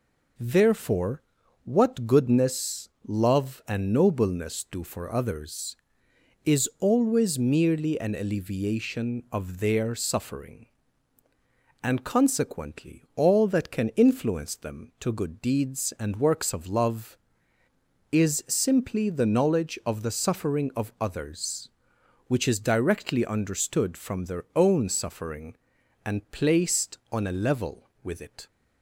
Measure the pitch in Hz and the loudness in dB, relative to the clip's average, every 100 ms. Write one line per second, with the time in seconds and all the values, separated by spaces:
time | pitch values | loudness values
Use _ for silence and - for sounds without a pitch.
0 | _ _ _ _ 120 170 220 214 - 95 | _ _ _ _ 2 4 4 2 0 0
1 | 90 143 _ _ _ _ - 147 254 254 | 0 -4 _ _ _ _ 0 2 2 2
2 | 113 135 123 123 127 - - - - _ | 4 4 6 4 4 -2 -8 -10 -14 _
3 | - 107 117 143 131 - - 101 98 120 | -6 2 4 4 0 -12 -6 -2 0 4
4 | 196 131 101 90 80 - - 90 82 85 | 4 4 0 0 -6 -10 -10 -10 -10 -10
5 | 87 120 123 78 76 - - - _ _ | -4 -2 -2 -6 -10 -12 -12 -14 _ _
6 | _ _ _ _ - 147 - _ 196 233 | _ _ _ _ 0 0 0 _ 2 2
7 | 226 226 220 135 123 151 165 160 156 151 | 2 2 2 2 2 4 2 2 -2 -2
8 | 110 101 101 104 92 95 101 107 - - | -4 -4 -2 -4 -4 -4 -2 -2 -4 -6
9 | 117 120 - 107 92 90 104 110 110 117 | -4 -6 -6 -6 -6 -2 0 2 0 -4
10 | - 110 - 69 71 - - _ _ _ | -4 -4 -4 -14 -14 -20 -20 _ _ _
11 | _ _ _ _ _ _ _ _ 117 127 | _ _ _ _ _ _ _ _ -4 -4
12 | - 247 277 - 139 - 73 - - 69 | 0 2 2 2 -4 -6 -12 -14 -18 -20
13 | _ - 160 208 214 180 - - 110 - | _ 2 4 4 4 0 -2 -4 -2 6
14 | 254 254 120 82 76 - 78 71 - _ | 6 6 -2 -4 -6 -10 -10 -12 -16 _
15 | 123 107 87 85 123 139 135 135 - - | -4 -2 -4 -4 -2 0 0 -4 -6 -4
16 | 107 101 147 156 - 95 85 107 117 113 | -6 0 0 0 -2 -6 -2 0 0 -2
17 | 110 - _ _ _ _ _ _ _ _ | -10 -20 _ _ _ _ _ _ _ _
18 | _ 156 160 147 - - - 262 254 214 | _ 2 2 0 -4 -2 2 2 2 -2
19 | 214 151 113 110 147 165 165 - - 110 | -2 2 2 4 4 2 -2 -6 -4 -4
20 | 113 - - 175 156 147 139 - 113 _ | -4 -2 -2 0 -2 0 -2 -4 -6 _
21 | 110 87 73 78 - - - _ _ _ | -4 -4 -10 -10 -8 -8 -12 _ _ _
22 | _ _ _ 123 - 104 113 113 139 208 | _ _ _ 0 2 0 2 2 2 0
23 | - 127 - 107 98 95 - 165 98 - | 0 -2 0 -2 -4 -4 -2 0 -2 -4
24 | - 95 87 87 - 156 190 185 98 - | -8 -6 -4 -8 -2 2 4 4 0 -2
25 | 87 - 82 78 80 - _ _ _ _ | -6 -8 -8 -8 -12 -18 _ _ _ _
26 | - 104 _ - 147 165 175 - - - | -6 -6 _ -2 2 2 2 -2 -4 -12
27 | _ 113 98 92 113 139 87 - _ _ | _ -4 -2 0 0 0 -4 -8 _ _
28 | 90 85 - - - _ _ _ | -10 -10 -12 -18 -20 _ _ _